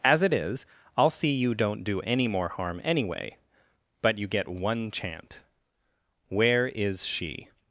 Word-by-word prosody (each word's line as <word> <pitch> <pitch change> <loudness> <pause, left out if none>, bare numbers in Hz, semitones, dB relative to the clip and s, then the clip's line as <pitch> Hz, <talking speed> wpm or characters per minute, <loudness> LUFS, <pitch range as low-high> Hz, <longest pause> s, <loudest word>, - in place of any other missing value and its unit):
As 155 +5 +7
it 195 - +5
is, 130 - -2 0.3
I'll 155 - +7
see 160 -1 +1
you 125 -3 +1
don't 105 -2 -1
do 100 -3 -2
any 125 +1 +2
more 95 -5 -1
harm 90 -1 -6
anyway, 145 - -1 0.6
but 110 -1 +4
you 105 0 -4
get 100 0 -1
one 110 +5 -3
chant. - - -8 0.9
Where 120 +5 +4
is 100 -6 -1
she? - - -4
110 Hz, 155 wpm, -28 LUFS, 100-125 Hz, 0.9 s, As